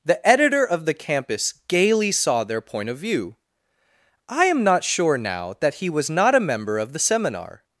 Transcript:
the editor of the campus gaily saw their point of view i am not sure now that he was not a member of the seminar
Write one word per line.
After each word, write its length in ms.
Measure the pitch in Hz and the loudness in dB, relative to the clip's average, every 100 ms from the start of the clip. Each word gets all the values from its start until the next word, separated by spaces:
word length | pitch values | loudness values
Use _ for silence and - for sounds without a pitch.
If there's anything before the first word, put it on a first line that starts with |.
the 220 | - 170 202 | 0 2 4
editor 380 | 254 294 285 | 4 4 2
of 200 | 254 170 | 0 0
the 80 | 160 | -2
campus 600 | 151 - 143 127 107 - - - | -4 -4 -4 -4 -4 -4 -8 -2
gaily 440 | 175 202 220 208 | 2 4 2 0
saw 320 | - 156 120 | 0 0 0
their 180 | 107 113 | -2 -6
point 280 | - 110 110 | -6 -8 -6
of 80 | 127 | -6
view 380 | 208 175 87 110 _ _ _ _ _ _ _ _ - | -4 -4 -4 -12 _ _ _ _ _ _ _ _ -8
i 180 | 277 | 0
am 180 | 370 311 | 2 4
not 200 | 202 180 | 4 2
sure 320 | - - 160 135 | 0 0 2 2
now 380 | 107 90 87 - | -2 -4 -8 -2
that 160 | 151 | -2
he 140 | - 185 | -2 -4
was 200 | 151 139 | -2 -2
not 240 | 160 220 | 2 2
a 60 | 269 | 2
member 400 | 180 113 107 107 | 0 -4 -2 -4
of 140 | 110 | -4
the 60 | 156 | -4
seminar 640 | - 220 185 92 87 - _ _ | 0 0 -2 -6 -12 -18 _ _